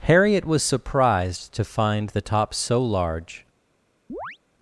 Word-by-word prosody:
Harriet 185 +2 +5
was 155 -3 +1
surprised 115 -9 0
to 110 - -2
find 105 -1 -2
the 105 0 -4
top 105 +1 -1
so 120 0 0
large. 90 - -4
110 Hz, 115 wpm, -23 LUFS, 100-135 Hz, -, Harriet